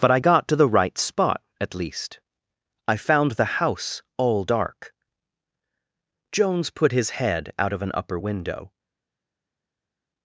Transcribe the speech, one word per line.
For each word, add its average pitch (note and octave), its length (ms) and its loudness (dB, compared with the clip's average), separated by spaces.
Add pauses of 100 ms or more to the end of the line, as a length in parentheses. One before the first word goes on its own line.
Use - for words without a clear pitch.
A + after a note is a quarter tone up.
"But B2 80 4
I B2+ 100 4
got D#3+ 300 4
to D3 100 0
the C#3+ 120 6
right G2 280 2
spot - 440 -2 (200)
at G2+ 140 -6
least. - 460 -10 (680)
I A2 80 2
found D3 380 2
the A2 260 -2
house - 420 -4 (160)
all A2+ 280 0
dark. G#2 500 -4 (1400)
Jones F#3 380 0
put C#3 240 0
his A#2+ 240 0
head F2 420 -2
out G2 140 0
of F2+ 80 -6
an G2 140 -4
upper - 240 -4
window. F2+ 560 -6 (1500)